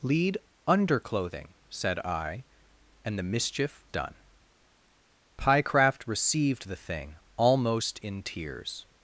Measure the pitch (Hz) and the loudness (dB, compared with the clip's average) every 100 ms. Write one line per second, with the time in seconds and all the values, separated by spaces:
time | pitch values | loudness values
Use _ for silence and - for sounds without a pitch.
0 | 131 160 180 196 _ _ - 190 196 135 | 2 2 2 -2 _ _ 2 4 4 2
1 | - 107 90 71 71 - _ - 98 90 | 0 -2 -2 -6 -12 -20 _ -4 -2 -2
2 | 90 82 78 104 - _ _ _ _ _ | -2 -4 -4 -8 -12 _ _ _ _ _
3 | 110 101 90 113 - - 139 - _ 82 | -6 -4 -2 -2 -2 -2 -4 -6 _ -6
4 | 69 - - _ _ _ _ _ _ _ | -6 -10 -20 _ _ _ _ _ _ _
5 | _ _ _ - - 143 147 139 135 - | _ _ _ -2 4 4 4 4 4 2
6 | - 107 - 156 143 127 98 92 - 82 | -6 -2 0 2 0 0 -6 -12 -6 -8
7 | 73 76 _ - 120 135 117 113 - - | -8 -16 _ 2 4 6 4 0 -2 -6
8 | 107 98 - - 78 64 - - - _ | -10 -8 -8 -8 -8 -8 -12 -14 -18 _